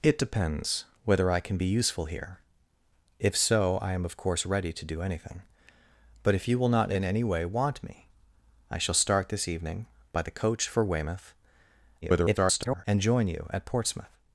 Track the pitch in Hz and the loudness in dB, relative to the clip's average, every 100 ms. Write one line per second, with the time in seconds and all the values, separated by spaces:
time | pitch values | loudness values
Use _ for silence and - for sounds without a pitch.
0 | 156 147 123 110 82 76 - - - _ | 4 2 -2 0 0 -2 -4 -6 -8 _
1 | 113 95 92 87 - 92 92 107 120 - | 0 2 4 0 0 -2 0 2 0 -2
2 | 78 85 - 92 _ _ _ _ _ _ | -6 -8 -10 -16 _ _ _ _ _ _
3 | _ _ 101 - - 110 95 92 95 92 | _ _ 0 2 2 4 4 0 -2 -2
4 | 87 - 95 85 90 98 85 - 78 80 | -4 -4 -2 -2 0 -2 -2 -8 -8 -4
5 | 95 82 - 87 - _ - _ _ _ | -4 -4 -8 -16 -18 _ -20 _ _ _
6 | - - - 95 - 123 123 117 - 98 | -20 -2 2 2 0 0 2 2 2 0
7 | 95 104 117 85 87 113 139 - - - | 0 0 0 0 -2 -2 -2 -4 -12 -16
8 | _ _ _ _ _ _ _ - - 95 | _ _ _ _ _ _ _ -6 0 0
9 | - 98 92 104 - 82 82 95 117 - | 2 2 0 -4 -4 -4 -6 -8 -12 -20
10 | _ 85 - - 110 113 - - 104 80 | _ -4 -4 -2 0 0 0 0 2 0
11 | 76 92 - _ _ _ _ _ _ _ | -2 -6 -12 _ _ _ _ _ _ _
12 | 82 87 90 101 92 - - 87 - 101 | 2 4 4 4 4 2 0 -2 0 2
13 | 104 123 101 80 - 95 - 123 - - | 4 2 0 -4 -6 -6 -2 -2 -2 -6
14 | - _ _ | -14 _ _